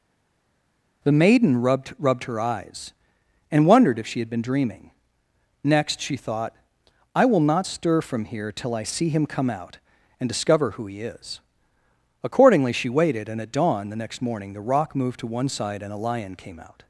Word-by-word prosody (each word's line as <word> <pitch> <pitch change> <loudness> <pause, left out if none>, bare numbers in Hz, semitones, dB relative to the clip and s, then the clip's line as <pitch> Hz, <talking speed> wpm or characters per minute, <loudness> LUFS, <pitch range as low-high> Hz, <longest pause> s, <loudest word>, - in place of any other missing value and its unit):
The 145 - +4
maiden 180 - +6
rubbed 130 +2 0
rubbed 130 -2 0
her 120 -4 -6
eyes 115 -5 -6 0.6
and 150 +1 +5
wondered 220 - +7
if 110 - -8
she 120 - -5
had 115 - -6
been 115 0 -3
dreaming. 125 -4 -3 0.7
Next 150 +1 +2
she 150 - -4
thought, 115 -2 -6 0.6
'I 235 - +5
will 215 -9 +4
not 155 +6 +2
stir 165 -4 0
from 115 -5 -6
here 105 -2 -8
till 120 +2 -6
I 110 - -5
see 165 +9 -2
him 155 -1 +1
come 140 -2 -3
out, 110 -5 -9 0.4
and 125 - -3
discover 155 +5 +2
who 120 - -10
he 100 +1 -13
is.' 120 - -10 0.8
Accordingly 185 - +6
she 125 +1 -2
waited, 135 -7 0
and 110 0 -7
at 110 0 -11
dawn 140 -9 0
the 105 - -10
next 115 +2 -9
morning 110 -5 -6
the 105 - -12
rock 140 +8 -1
moved 125 -2 -3
to 120 - -7
one 120 +4 -3
side 105 -6 -5
and 100 0 -11
a 105 +1 -10
lion 115 -5 -5
came 85 -1 -17
out. - - -22
125 Hz, 190 wpm, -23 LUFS, 110-150 Hz, 0.8 s, wondered